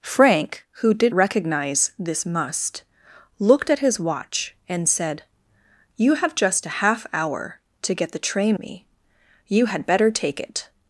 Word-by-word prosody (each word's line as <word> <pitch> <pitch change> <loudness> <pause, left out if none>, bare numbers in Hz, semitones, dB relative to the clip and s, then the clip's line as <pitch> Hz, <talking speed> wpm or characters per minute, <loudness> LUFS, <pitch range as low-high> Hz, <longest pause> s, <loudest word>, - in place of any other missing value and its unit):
Frank, 255 - +3
who 225 -2 +4
did 230 +2 +2
recognize 160 - +1
this 165 -3 -3
must, 170 -1 -3 0.6
looked 255 +9 +4
at 290 - +3
his 260 -6 +1
watch 165 -3 -4
and 175 -2 -1
said: 155 -3 +1 0.7
"You 255 +7 +4
have 335 +1 -1
just 190 - +1
a - - -5
half 220 +2 +2
hour 160 -2 -5 0.2
to - - -1
get - - -4
the - - -7
train 205 +1 0
me; 220 -3 -15 0.6
you 220 +4 +3
had 210 - -5
better 195 +5 +4
take 220 - -3
it." - - -7
200 Hz, 155 wpm, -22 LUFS, 170-230 Hz, 0.7 s, who